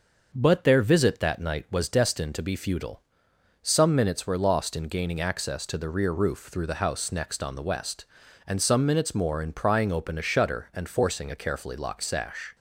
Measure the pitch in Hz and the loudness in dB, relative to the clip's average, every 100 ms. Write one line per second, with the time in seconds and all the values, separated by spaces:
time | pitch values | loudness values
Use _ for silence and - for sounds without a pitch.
0 | _ _ _ 127 139 180 - 131 107 165 | _ _ _ 2 4 6 6 6 6 6
1 | 123 - 82 - 82 76 - 90 82 123 | 6 2 -2 -2 -2 -4 -2 -2 2 2
2 | 120 - 76 - 85 95 - 85 65 - | 2 0 -4 -4 -4 -4 -2 -4 -4 -12
3 | _ _ _ _ _ _ - - 160 147 | _ _ _ _ _ _ 0 4 6 6
4 | 101 87 - 90 98 85 - 82 78 90 | 2 0 -2 2 4 2 0 -6 -4 -4
5 | 90 80 90 - - 69 - 82 80 87 | -2 -2 -2 -4 -6 -8 -6 -6 -4 -2
6 | 98 82 98 69 - 92 80 78 90 69 | -2 2 0 -2 -8 -6 -4 -2 -2 -2
7 | - 85 73 - 71 67 78 76 - - | -4 -4 -6 -6 -8 -6 -6 -6 -6 -12
8 | - - - - - 98 - 123 143 156 | -16 -20 -20 -20 -6 -2 4 4 4 0
9 | 156 107 82 76 80 - 107 110 107 82 | 0 -2 -2 -2 -4 -2 2 2 2 -2
10 | - 80 - 135 120 60 - - 85 - | -4 -6 -2 0 0 -2 -8 -10 -4 0
11 | 92 - 69 - - 73 69 64 65 - | 0 0 -8 -6 -4 -4 -6 -8 -8 -6
12 | - 76 57 - - - | -4 -4 -4 -10 -14 -14